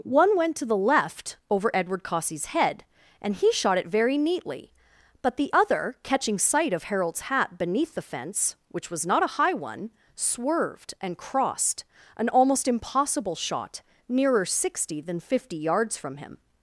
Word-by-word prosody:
One 330 +11 +5
went 330 -3 +1
to 290 - -4
the 225 -4 +1
left 265 +10 +1
over 205 +3 +2
Edward 185 0 -1
Cossey's 160 -3 -3
head, 330 - 0 0.4
and 205 0 -3
he 425 +3 +4
shot 210 - +2
it 180 - -2
very 230 +9 +2
neatly, 330 +5 -3 0.5
but 250 -2 -1
the 285 -1 -1
other, 330 - +3
catching 260 -6 0
sight 295 - +4
of 170 - -2
Harold's 185 -5 -2
hat 260 -9 -1
beneath 225 - -2
the - - -4
fence, - - -1
which 175 - -9
was 170 -1 -2
not 320 - +3
a 360 - -3
high 315 +5 +3
one, 220 - -9 0.2
swerved 290 +7 -1
and 180 -3 -7
crossed, 270 -1 0 0.3
an 225 - -1
almost 260 +2 +4
impossible 275 +4 0
shot, - - -5 0.3
nearer 250 -5 +3
sixty 170 - 0
than 175 +2 -6
fifty 255 +2 -3
yards 165 +9 0
from 140 -1 -10
him. - - -16
240 Hz, 165 wpm, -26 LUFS, 185-290 Hz, 0.5 s, One